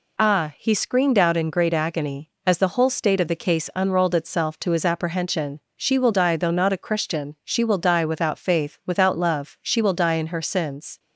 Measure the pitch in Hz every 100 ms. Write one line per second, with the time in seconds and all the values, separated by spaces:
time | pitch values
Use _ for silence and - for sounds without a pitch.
0 | _ - 214 196 156 - - 214 - 254
1 | 277 220 170 170 160 175 170 160 160 165
2 | 147 139 151 _ - 180 185 - 254 -
3 | 196 196 160 165 - 165 - 185 190 185
4 | 185 170 - 175 156 - 180 170 175 170
5 | 170 175 180 170 147 147 _ _ - 262
6 | 247 196 180 165 170 170 190 196 - 214
7 | - 156 143 147 - - 226 190 180 175
8 | 160 160 160 - - 170 147 _ - 180
9 | 190 165 175 151 139 - - 233 214 180
10 | 170 160 160 165 - 185 156 139 - -
11 | _